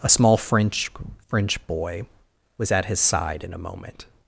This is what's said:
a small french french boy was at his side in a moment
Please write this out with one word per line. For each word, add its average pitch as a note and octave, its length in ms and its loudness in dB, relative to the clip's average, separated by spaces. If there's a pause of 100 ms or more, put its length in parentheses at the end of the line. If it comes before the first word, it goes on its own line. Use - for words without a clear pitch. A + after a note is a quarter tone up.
a C3+ 60 0
small A2+ 300 6
french - 540 0 (360)
french G2+ 400 -2
boy E2+ 360 -6 (540)
was A2 140 -2
at F#2+ 140 2
his F#2+ 160 -2
side D#2+ 420 0
in F2+ 100 -10
a F2 60 -10
moment F2+ 500 -12 (180)